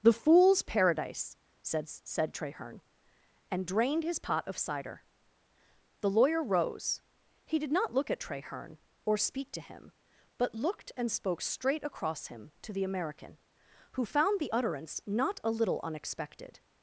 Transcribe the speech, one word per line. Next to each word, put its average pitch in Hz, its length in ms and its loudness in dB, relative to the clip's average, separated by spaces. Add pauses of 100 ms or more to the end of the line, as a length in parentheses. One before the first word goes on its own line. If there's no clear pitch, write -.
"The 226 100 8
fool's 359 500 6
paradise," - 720 0 (240)
said 156 260 -4
said - 460 -4
Treherne, 139 480 -8 (680)
and 185 160 0
drained 254 360 2
his 330 140 -2
pot - 300 -2
of - 100 -6
cider. 139 460 -6 (960)
The 202 100 2
lawyer 277 320 6
rose. 190 640 0 (420)
He 311 140 0
did 262 120 -2
not 349 220 2
look 254 160 2
at 196 100 0
Treherne, 135 600 -8 (260)
or 214 120 4
speak - 340 -4
to - 100 -8
him; - 300 -16 (480)
but - 160 0
looked 285 420 -4
and 240 140 -2
spoke - 300 -4
straight - 420 -2
across 160 440 -6
him 117 240 -12 (120)
to 214 100 -10
the 190 100 -2
American, 180 540 -6 (540)
who 254 120 -2
found 339 360 2
the 294 140 -2
utterance 175 520 -2
not 240 380 0
a 226 80 2
little 220 320 0
unexpected. - 800 -8 (220)